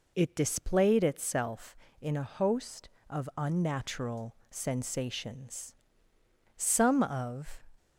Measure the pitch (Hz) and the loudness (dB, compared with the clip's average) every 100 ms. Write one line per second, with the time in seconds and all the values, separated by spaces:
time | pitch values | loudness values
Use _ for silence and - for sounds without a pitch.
0 | _ - 165 - 147 - - 185 196 226 | _ 0 0 2 0 0 0 4 6 6
1 | 170 - - 135 120 113 - - - _ | 4 0 -2 -2 -2 -6 -14 -20 -20 _
2 | 151 147 135 - 196 240 - - - _ | -2 -2 -4 0 2 2 -4 -16 -20 _
3 | _ 147 135 - 147 170 160 139 - - | _ -6 -4 -4 0 0 0 -2 -6 -6
4 | 123 117 117 _ _ - - 127 123 - | -4 -4 -8 _ _ -6 -2 -2 -2 -4
5 | 127 - 117 131 131 - - _ _ _ | -4 -6 -10 -12 -12 -14 -14 _ _ _
6 | _ _ _ _ _ - - - 233 277 | _ _ _ _ _ -6 0 4 6 6
7 | 185 135 123 123 151 - - - _ | 2 0 -4 -8 -10 -12 -16 -20 _